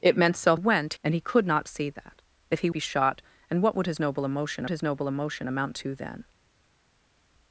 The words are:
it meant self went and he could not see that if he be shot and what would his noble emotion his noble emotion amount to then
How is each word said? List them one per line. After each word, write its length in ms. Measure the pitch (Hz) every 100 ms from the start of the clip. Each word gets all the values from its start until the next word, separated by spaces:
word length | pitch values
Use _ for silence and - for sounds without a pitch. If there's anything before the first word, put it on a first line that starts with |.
it 160 | 180 160
meant 180 | 170
self 240 | 175 180
went 400 | 165 202 196 151 -
and 100 | 156
he 60 | 165
could 260 | - 247 185
not 220 | 151 -
see 220 | - 147
that 320 | - - _ _ _ _
if 120 | 160
he 80 | 175
be 80 | 156
shot 420 | - 147 135 - _ _ _
and 100 | 170
what 140 | 214 185
would 100 | 180
his 140 | 156
noble 240 | 151 143
emotion 420 | 139 143 151 - 127
his 140 | 127
noble 240 | 156 143 143
emotion 420 | 139 151 - 127
amount 280 | 135 135 -
to 200 | 135 135
then 300 | - - - _ _ _ _ _ _ _ _ _ _ _ _